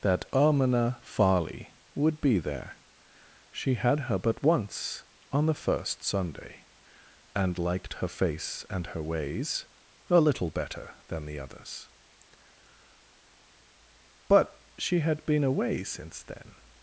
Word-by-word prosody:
That 95 Hz, -2 st, +1 dB
Ermina 130 Hz, -4 st, +4 dB
Farley 95 Hz, -5 st, +1 dB, 0.2 s
would 155 Hz, +2 st, +1 dB
be 125 Hz, -10 st, +4 dB
there; 80 Hz, -, -7 dB, 0.7 s
she 130 Hz, -, 0 dB
had 125 Hz, +5 st, +2 dB
her 120 Hz, -, 0 dB
but 115 Hz, +4 st, -1 dB
once, 145 Hz, -9 st, +1 dB, 0.3 s
on 145 Hz, +3 st, +3 dB
the 160 Hz, -, +3 dB
first -, -, -2 dB
Sunday, 90 Hz, -7 st, -4 dB, 0.7 s
and 95 Hz, -3 st, 0 dB
liked 90 Hz, +1 st, -2 dB
her -, -, -3 dB
face -, -, -2 dB
and 90 Hz, -3 st, -4 dB
her 80 Hz, -, -6 dB
ways 80 Hz, -3 st, -3 dB, 0.4 s
a 175 Hz, -1 st, +7 dB
little 135 Hz, -, +2 dB
better -, -, -6 dB
than 80 Hz, -2 st, -6 dB
the 75 Hz, -1 st, -8 dB
others; 70 Hz, -, -11 dB, 2.4 s
but -, -, +5 dB, 0.2 s
she 175 Hz, -1 st, +2 dB
had 155 Hz, -1 st, -1 dB
been 150 Hz, -1 st, +3 dB
away 135 Hz, -1 st, +1 dB
since -, -, -8 dB
then. -, -, -15 dB
120 Hz, 125 wpm, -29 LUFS, 90-150 Hz, 2.4 s, a